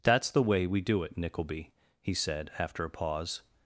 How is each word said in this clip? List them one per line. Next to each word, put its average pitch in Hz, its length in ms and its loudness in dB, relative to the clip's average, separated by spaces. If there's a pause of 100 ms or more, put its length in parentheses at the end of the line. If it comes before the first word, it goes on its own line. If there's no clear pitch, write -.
'That's 120 280 4
the 139 120 4
way 98 220 4
we 95 160 0
do 95 220 0
it, 78 120 -10
Nickleby,' 80 560 -6 (300)
he 98 120 -2
said, 76 440 -4
after 82 260 -4
a 80 60 -4
pause. 80 540 -6 (220)